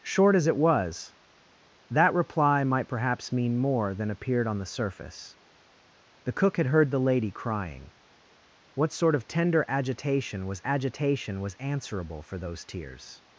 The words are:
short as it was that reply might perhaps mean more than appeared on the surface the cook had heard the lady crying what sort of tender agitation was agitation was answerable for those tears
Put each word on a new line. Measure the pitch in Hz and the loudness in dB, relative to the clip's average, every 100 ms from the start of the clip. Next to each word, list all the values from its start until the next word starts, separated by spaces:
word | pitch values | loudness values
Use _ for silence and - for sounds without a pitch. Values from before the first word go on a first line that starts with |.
short | - - 196 | -2 4 6
as | 196 156 | 6 4
it | 120 | 4
was | 165 131 87 85 - _ _ _ _ _ _ _ _ | 4 4 0 -6 -14 _ _ _ _ _ _ _ _
that | 127 175 | 2 4
reply | 175 - - 147 143 | 4 0 2 4 4
might | 135 131 - | 2 0 0
perhaps | 120 127 123 - | -2 0 -2 -2
mean | 123 120 | 0 0
more | 120 135 127 101 | 2 2 2 0
than | 98 107 | -2 -4
appeared | 101 - 123 113 | -4 -2 0 0
on | 104 | -2
the | |
surface | 95 - 104 - 78 - - - _ _ _ _ _ _ _ _ | -4 -4 -4 -4 -14 -16 -20 -20 _ _ _ _ _ _ _ _
the | - | -8
cook | - 196 - | 0 0 2
had | 131 | 2
heard | 156 147 | 4 4
the | 135 | 2
lady | 131 131 110 | 2 2 0
crying | - 120 107 87 67 69 _ _ _ _ _ _ _ _ | -4 -4 -4 -4 -10 -16 _ _ _ _ _ _ _ _
what | - 151 | -2 -2
sort | - 165 | 2 2
of | 147 - | 2 0
tender | 160 175 165 - | 0 2 2 2
agitation | 139 131 123 147 139 - 98 95 | -2 -2 -4 -2 -2 -2 -6 -6
was | 98 | -6
agitation | 123 143 131 - 143 143 - 98 | -2 -2 -2 -2 -2 -2 -4 -6
was | 98 | -6
answerable | - 135 143 - 101 82 80 | -6 -6 -6 -4 -6 -6 -10
for | - 95 | -10 -8
those | 87 82 | -8 -8
tears | - 92 71 64 - - _ | -10 -12 -12 -14 -18 -20 _